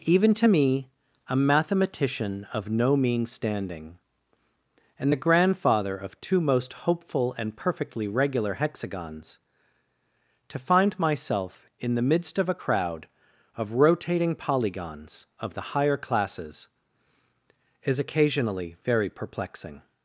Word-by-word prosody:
Even 190 +6 +6
to 230 +2 +4
me, 135 - +4 0.4
a 130 - -2
Mathematician 140 - +1
of 110 -1 -4
no 120 +5 +3
mean 120 -3 +1
standing, 95 -8 -5 1.0
and 140 +2 +1
the 145 - +4
Grandfather 165 - +3
of 95 0 -12
two 185 -1 +1
most 130 -5 +1
hopeful 170 -8 -1
and 110 -1 -5
perfectly 145 -9 -3
regular 120 -2 0
Hexagons, 85 - -6 1.1
to 140 - -7
find 185 +9 +4
myself 110 - -2
in 120 0 -1
the 120 - 0
midst 160 +6 +1
of 190 -2 +2
a 185 - -2
crowd 85 -3 -2 0.5
of 115 -1 -5
rotating 170 +3 +3
Polygons 90 - -4
of - - -7
the - - -8
higher 145 0 +2
classes, 100 - -4 1.1
is 135 -1 0
occasionally 120 - 0
very 115 -5 +2
perplexing. 75 -4 -9
130 Hz, 120 wpm, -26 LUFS, 100-155 Hz, 1.1 s, Even